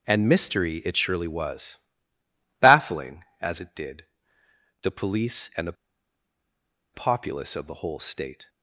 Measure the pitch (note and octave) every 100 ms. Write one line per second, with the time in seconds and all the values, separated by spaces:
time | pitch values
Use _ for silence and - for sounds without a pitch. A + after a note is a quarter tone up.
0 | - G#2 G#2+ F3+ - G2+ E2+ E2 - -
1 | - F2+ E2+ E2 D2+ C2+ - - _ _
2 | _ _ _ _ _ _ B2+ D3 - D#2+
3 | C2 D2+ - _ F2 E2+ F2+ - C#2+ C2+
4 | _ _ _ _ _ _ _ _ F#2+ -
5 | G2 G#2+ A#2 - - - E2+ - _ _
6 | _ _ _ _ _ _ _ _ _ -
7 | C#3 A#2+ - C#2 - D#2 C#2+ D#2+ F2 D2+
8 | - - C2+ C2 - _